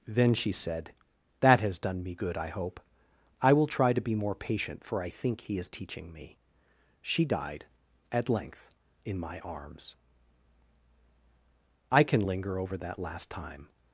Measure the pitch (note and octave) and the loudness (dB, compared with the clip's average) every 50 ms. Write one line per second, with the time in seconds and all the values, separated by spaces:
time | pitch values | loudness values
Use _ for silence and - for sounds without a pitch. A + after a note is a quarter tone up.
0 | _ - G#2+ A#2+ B2 A#2+ A#2 - - G#2 F#2 - - E2+ E2 E2 D#2+ - - _ | _ -2 2 4 4 4 4 2 0 0 0 2 0 0 -2 -6 -6 -10 -20 _
1 | _ _ _ _ _ _ _ _ - C3 B2+ - G#2 G2+ F2+ - - G2 F#2 F#2 | _ _ _ _ _ _ _ _ 8 8 8 8 6 -2 -2 -2 -4 -4 -4 -4
2 | F2+ F#2 F2 - G2+ F2+ E2+ E2 D#2+ D#2+ - G2+ F2 F2+ - - _ _ _ _ | -6 -6 -6 -4 -4 -2 -2 -2 -4 -4 -4 -4 -6 -6 -6 -10 _ _ _ _
3 | _ _ _ _ _ _ _ _ - C3 D3 D3+ D#3 C#3+ - - C3 B2 B2 A#2+ | _ _ _ _ _ _ _ _ 6 6 6 6 4 0 2 2 2 4 2 0
4 | A#2+ A#2+ A2 G#2+ G#2 G#2 F#2+ - - - A2+ G2+ - - E2 - - - A#2 G2 | 0 0 -2 0 -2 -2 -4 -6 -4 -4 -2 -2 -2 -8 -10 -12 -8 -6 -4 -4
5 | F2 F2 - - - B2+ A2+ - - - G#2 F#2 F2 - - - F#2 - - - | -4 -6 -8 -4 -4 -4 -4 -4 -6 -4 -2 -2 -2 -2 -4 -6 -10 -10 -10 -12
6 | E2 E2+ E2 D#2 - - - _ _ _ _ _ _ _ _ _ _ _ _ _ | -12 -12 -14 -14 -16 -18 -18 _ _ _ _ _ _ _ _ _ _ _ _ _
7 | - - - - E3 C3+ A2+ D#2+ C#2+ D2 D2+ - - _ _ _ _ _ _ _ | -8 -4 0 0 2 2 0 -2 -2 -6 -10 -12 -14 _ _ _ _ _ _ _
8 | _ _ - A#2+ A#2+ - A#2 G#2 - E2 - - - - - _ _ _ _ _ | _ _ -2 0 2 2 0 0 -2 -6 -16 -18 -20 -20 -20 _ _ _ _ _
9 | _ A2+ G2 F2+ E2+ E2 F2 E2+ - F2 E2 D2 C#2+ D2 - - - - - _ | _ -6 -6 -4 -6 -6 -8 -10 -10 -10 -10 -10 -10 -14 -12 -10 -10 -10 -10 _
10 | _ _ _ _ _ _ _ _ _ _ _ _ _ _ _ _ _ _ _ _ | _ _ _ _ _ _ _ _ _ _ _ _ _ _ _ _ _ _ _ _
11 | _ _ _ _ _ _ _ _ _ _ _ _ _ _ _ _ _ _ B2+ C#3+ | _ _ _ _ _ _ _ _ _ _ _ _ _ _ _ _ _ _ 6 6
12 | D#3 D3+ - A2+ G2+ F#2+ F#2 F#2+ F#2+ G2 F#2+ F#2+ F#2 F#2+ F#2+ F2+ F2+ F2 F#2 - | 6 6 4 2 2 2 -2 -2 -4 -4 -4 -4 -4 -4 -6 -8 -6 -8 -6 -6
13 | F2+ E2 E2 E2+ - - - F#2 D#2 D2+ D2+ C#2+ D2+ - _ _ _ _ | -6 -6 -2 -4 -4 -4 -4 -10 -10 -12 -12 -16 -18 -20 _ _ _ _